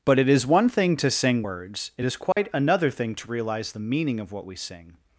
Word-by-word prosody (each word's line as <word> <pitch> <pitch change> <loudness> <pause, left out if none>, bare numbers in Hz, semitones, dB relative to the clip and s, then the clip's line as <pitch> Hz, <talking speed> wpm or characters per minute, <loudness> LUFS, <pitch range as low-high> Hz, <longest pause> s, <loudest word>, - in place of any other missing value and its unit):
But 135 -2 +5
it 135 0 +4
is 135 -2 +4
one 180 - +6
thing 190 - +2
to 140 -1 +1
sing 120 -4 +2
words; 95 0 -8
it 125 - -5
is 125 0 -2
quite 205 +3 -1
another 155 +1 +2
thing 115 -3 -5
to 115 - -11
realize 110 -2 -4
the 110 - -14
meaning 130 +2 -2
of 105 - -10
what 100 -2 -11
we 95 -1 -15
sing. 85 -2 -12
125 Hz, 245 wpm, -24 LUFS, 105-145 Hz, -, one